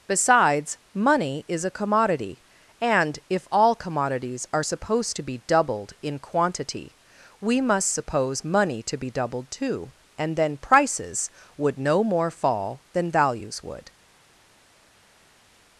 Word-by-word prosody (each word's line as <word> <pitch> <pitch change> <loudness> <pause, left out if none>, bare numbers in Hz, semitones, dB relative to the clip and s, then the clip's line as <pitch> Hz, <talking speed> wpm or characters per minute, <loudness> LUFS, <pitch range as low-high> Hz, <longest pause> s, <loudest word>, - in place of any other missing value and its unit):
Besides, 195 - +5 0.2
money 200 - +2
is 170 -1 -3
a 185 - -2
commodity; 210 +3 0 0.4
and, 170 -11 +2
if 185 -1 -2
all 220 +5 +6
commodities 135 - -4
are 155 0 +1
supposed 215 +9 -2
to 170 - -5
be 130 -4 -8
doubled 120 -9 0
in 145 -1 -6
quantity, 175 +4 -3 0.4
we 235 +5 +1
must 205 -7 +3
suppose 135 -3 -2
money 165 - +1
to - - -4
be 130 0 -8
doubled 125 0 -5
too, 245 - -5 0.3
and 155 +1 -3
then 155 -3 0
prices 270 - +3 0.3
would 145 -2 0
no 150 +9 +2
more 170 -6 +1
fall 135 -6 -2
than 175 -1 -1
values 120 -9 0
would. - - -14
160 Hz, 130 wpm, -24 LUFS, 135-205 Hz, 0.4 s, all